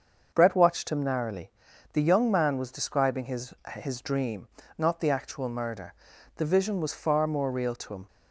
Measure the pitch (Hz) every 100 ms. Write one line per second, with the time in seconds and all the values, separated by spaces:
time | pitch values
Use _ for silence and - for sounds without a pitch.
0 | _ _ _ - 175 190 170 - - 147
1 | 139 131 117 98 82 _ - - - 156
2 | 151 190 240 196 151 135 127 - - 143
3 | 135 127 123 123 123 - - - 139 123
4 | - 139 127 104 - - - - 160 170
5 | 156 135 - - 127 120 117 107 90 _
6 | - - - - 156 190 190 196 156 -
7 | 160 151 156 151 139 127 123 120 - 98
8 | 95 _ _